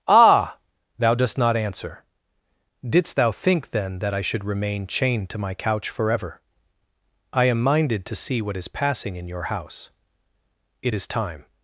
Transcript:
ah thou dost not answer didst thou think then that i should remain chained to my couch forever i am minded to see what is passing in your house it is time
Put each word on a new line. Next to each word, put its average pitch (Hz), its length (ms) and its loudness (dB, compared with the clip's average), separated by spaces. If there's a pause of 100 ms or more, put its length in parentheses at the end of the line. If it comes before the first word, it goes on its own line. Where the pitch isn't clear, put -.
ah 190 500 6 (400)
thou 117 180 4
dost 123 220 0
not 117 180 2
answer 101 480 -4 (840)
didst 165 280 2
thou 120 160 2
think 156 400 0
then 95 280 -4
that 101 140 -2
i 98 80 -2
should 101 220 -4
remain 101 440 -2
chained 120 420 -2
to - 80 -6
my 98 160 -4
couch 110 360 -2
forever 110 520 -2 (880)
i 127 140 2
am 117 160 2
minded 131 460 0
to 110 80 -6
see 120 260 -2
what 101 160 -6
is 90 100 -6
passing 139 480 -4
in 87 120 -8
your 87 160 -6
house - 480 -8 (920)
it 120 140 -2
is 101 120 -2
time 87 380 -6 (200)